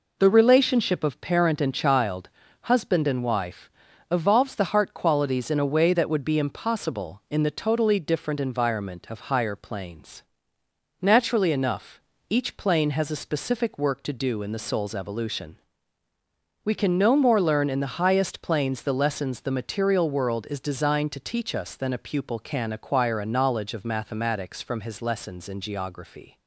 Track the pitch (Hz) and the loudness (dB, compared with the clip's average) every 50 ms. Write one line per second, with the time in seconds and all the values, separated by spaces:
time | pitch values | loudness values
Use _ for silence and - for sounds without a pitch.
0 | _ _ _ _ 190 196 202 226 226 240 254 277 262 - 262 247 - - 180 - | _ _ _ _ 4 6 8 8 8 8 8 6 6 4 2 0 2 0 -2 0
1 | - 147 - _ - - 175 175 175 165 156 - 147 135 127 - - 147 135 131 | 0 -2 -2 _ -4 0 2 2 4 2 2 0 -2 -2 -2 0 2 4 4 4
2 | 117 104 92 92 - - _ _ _ _ _ _ - - 240 240 - _ 190 160 | 2 0 -2 -6 -10 -14 _ _ _ _ _ _ 0 2 2 2 4 _ 0 2
3 | 147 143 131 127 120 120 113 101 90 90 - - - _ _ _ _ _ - _ | 2 2 0 0 0 0 0 0 -2 -4 -10 -16 -20 _ _ _ _ _ -20 _
4 | _ _ 170 175 156 190 208 240 277 269 - - 196 - - 208 208 - _ - | _ _ -2 0 2 4 4 4 2 0 -2 -2 -2 2 2 0 0 0 _ -2
5 | - 170 151 147 143 135 131 127 123 - 151 147 143 139 143 156 165 175 180 170 | 0 2 2 2 2 0 0 -2 -2 0 0 0 0 2 2 4 4 4 4 2
6 | 156 - 156 147 123 156 156 156 143 143 - - - 226 233 208 - 165 120 107 | 2 0 0 -2 0 0 0 0 0 -2 -4 -4 -4 -4 -4 -2 -4 -4 -4 -4
7 | 92 78 80 - _ _ 143 151 151 151 - - - 220 226 226 226 214 208 196 | -8 -8 -10 -16 _ _ 0 0 0 0 -2 -2 -2 0 0 2 2 2 2 0
8 | 147 - 165 160 - - 147 139 139 131 117 127 120 117 113 107 101 95 90 87 | 2 -2 -2 -2 -2 -4 -4 -2 -2 -2 0 0 0 0 0 0 -4 -6 -8 -10
9 | - - 113 - - - 139 127 117 107 104 _ - - 113 101 95 87 85 78 | -10 -12 -12 -12 -4 -2 0 0 0 0 -4 _ -8 -10 -8 -8 -8 -10 -14 -16
10 | - - - - _ _ _ _ _ _ _ _ _ _ _ _ _ _ _ _ | -20 -20 -20 -20 _ _ _ _ _ _ _ _ _ _ _ _ _ _ _ _
11 | - 196 214 247 247 - 247 220 190 170 151 135 135 127 104 - - - - _ | 2 4 4 4 4 2 0 0 2 2 2 2 0 -2 -2 -4 -8 -18 -20 _
12 | _ _ _ _ _ _ 208 247 247 - - - - 202 175 160 151 147 139 151 | _ _ _ _ _ _ -4 -2 -2 -4 -14 -4 0 0 2 2 2 0 0 -2
13 | 156 143 156 - - _ 151 143 - - 247 - 240 220 - - 143 143 131 _ | -2 -4 -4 -8 -4 _ -6 -6 -2 -4 -2 -2 -2 -4 -2 0 0 0 0 _
14 | - - 135 113 131 127 117 104 101 101 110 110 - - 131 110 104 101 - 101 | -6 -8 -6 -2 -2 -2 -2 -2 -4 -4 -6 -6 -4 -4 -2 -2 -2 -4 -6 -6
15 | 92 98 101 113 117 107 - - 87 78 - _ _ _ _ _ _ _ _ _ | -6 -4 -4 -4 -4 -4 -6 -8 -10 -12 -14 _ _ _ _ _ _ _ _ _
16 | _ _ _ _ _ _ _ _ _ _ _ _ _ 214 220 - 208 185 180 180 | _ _ _ _ _ _ _ _ _ _ _ _ _ -2 0 2 2 2 4 4
17 | 196 226 262 294 269 254 226 208 185 160 151 147 143 143 135 139 139 127 - - | 4 4 4 6 4 4 4 4 4 4 2 2 2 0 0 -2 -4 -4 -4 0
18 | 175 185 190 190 190 - - - - - 165 151 139 135 131 - - 143 131 131 | 2 2 4 2 2 -2 -6 -12 -4 -2 0 0 0 -2 -2 -2 -2 -2 0 2
19 | 139 147 - - 147 131 127 - _ 135 131 131 123 - - 202 196 196 196 185 | 0 0 0 -2 -4 -4 -4 -4 _ -2 -2 -2 -4 -4 -4 -2 0 2 2 2
20 | 170 151 139 143 131 123 117 117 - - 147 131 - 147 139 123 147 147 147 147 | 2 0 0 0 0 0 0 -2 -4 -6 -8 -6 -4 -6 -2 0 0 0 2 0
21 | 147 151 - 139 _ - - 233 226 - - 107 90 - - _ 139 127 127 123 | 0 -2 -4 -8 _ -6 -6 -4 -4 -4 -4 -6 -6 -6 -8 _ -4 -4 -4 -4
22 | _ - - 143 131 - 120 110 _ - - 135 117 110 110 107 - - 147 131 | _ -4 -4 -4 -2 -4 -8 -8 _ -6 -4 -4 -2 -4 -4 -8 -4 -2 0 0
23 | 123 117 113 107 104 107 113 127 135 135 123 113 104 101 - 104 98 113 113 107 | 2 2 0 -2 -4 -2 0 0 2 2 0 -2 -4 -6 -8 -8 -6 -4 -4 -4
24 | 107 - 113 110 113 117 113 101 92 - - - - - 123 110 98 113 107 - | -4 -6 -6 -4 -2 -2 -2 -4 -6 -10 -12 -16 -8 -6 -6 -6 -6 -8 -10 -6
25 | 117 117 117 - - 104 92 90 85 - 95 101 95 104 101 98 92 92 92 90 | -4 -4 -4 -4 -6 -12 -12 -12 -10 -10 -10 -8 -8 -8 -6 -6 -6 -8 -10 -14
26 | 85 - - 78 - - _ _ _ | -18 -16 -18 -20 -20 -20 _ _ _